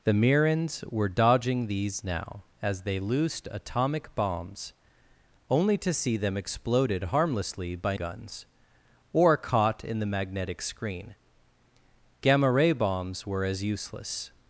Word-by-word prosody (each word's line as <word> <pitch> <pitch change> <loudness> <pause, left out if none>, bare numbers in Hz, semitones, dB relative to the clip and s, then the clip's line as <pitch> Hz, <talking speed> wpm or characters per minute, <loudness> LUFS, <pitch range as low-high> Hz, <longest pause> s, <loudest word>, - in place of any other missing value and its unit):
The 110 - +4
Mirans 150 +8 +3
were 105 -3 -1
dodging 120 +4 +3
these 100 -1 -3
now 95 +2 -6 0.2
as 100 -3 -2
they 95 0 -3
loosed 130 +11 -1
atomic 135 +5 -3
bombs, 95 -1 -4 0.8
only 205 +5 +4
to 185 -2 -1
see 130 -7 +1
them 100 -2 -2
exploded 100 +2 0
harmlessly 100 - -1
by 100 +2 -2
guns, 85 -3 -8 0.7
or 165 -2 +7
caught 110 -4 +1
in 115 -1 -4
the 105 - -2
magnetic 95 -2 -4
screen. 95 -6 -6 1.1
Gamma 135 -1 +5
ray 150 +6 +5
bombs 95 - -2
were 95 -1 -3
as 95 0 -2
useless. 105 -2 -5
105 Hz, 130 wpm, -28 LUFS, 95-130 Hz, 1.1 s, or